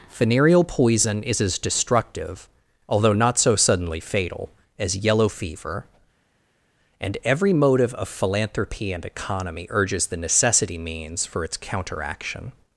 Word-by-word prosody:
Venereal 140 +9 +4
poison 115 -9 +2
is 115 +1 -2
as 100 -5 0
destructive, - - -2 0.4
although 105 +1 +3
not 120 +4 +2
so 115 - +5
suddenly 90 -4 +2
fatal, 95 -1 -5 0.3
as 100 +2 -3
yellow 110 0 +4
fever, 90 -4 -9 1.2
and 95 0 -5
every 190 +9 +2
motive 130 -6 +3
of - - -7
philanthropy 100 0 -4
and 85 -2 -9
economy 90 -3 -8
urges 100 -4 0
the 90 - -8
necessity 85 +3 +3
means 80 0 -6
for - - -6
its - - -6
counteraction. - - -8
105 Hz, 125 wpm, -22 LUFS, 90-115 Hz, 1.2 s, so